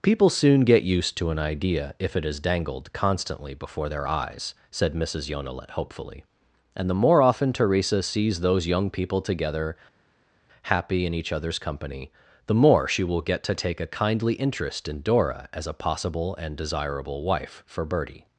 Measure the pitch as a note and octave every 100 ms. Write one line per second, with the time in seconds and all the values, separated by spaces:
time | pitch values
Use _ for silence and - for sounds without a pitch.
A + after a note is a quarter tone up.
0 | - A3 G3 - C#3+ C#3 A#2 A#2 F#2 F2+
1 | - - E2 D#2 D2+ D2+ F#2 D#2+ C#2 -
2 | F#2+ F#2 D#2+ C#2+ E2+ F2 D2+ C2 - -
3 | G2 F#2 - - C#2+ C2+ - - D2 D2+
4 | C#2 D#2 B1 - - - _ - E2+ D#2
5 | E2 E2 D2+ C#2+ C2+ C2 - - D2+ -
6 | - - _ _ _ _ _ - F#2 F#2
7 | B2 E3+ B2+ - C3+ A#2+ G#2+ G2 - G2+
8 | - G#2+ A2 F2+ F2+ F#2+ E2 F2+ G2 -
9 | F2+ F#2+ - E2+ D#2 D#2 D#2 D#2+ - _
10 | _ _ _ _ _ _ - F2+ - F#2
11 | F2+ E2+ E2 D#2 E2 - - D2 D2 C2+
12 | - _ _ _ - A2 D3 G2 C2+ -
13 | F2 E2+ E2 F2 - F#2 F2+ E2+ E2 -
14 | G#2+ A2 A2+ A2+ C3+ - D2+ - - D2
15 | F2 A#2 D2+ - - D2+ D2+ D#2 E2+ D#2+
16 | F#2 E2 F2 - D#2+ D2 D2+ D2+ D2 C#2+
17 | C#2 C#2+ E2+ E2 - - _ - D#2+ E2+
18 | C#2+ E2 _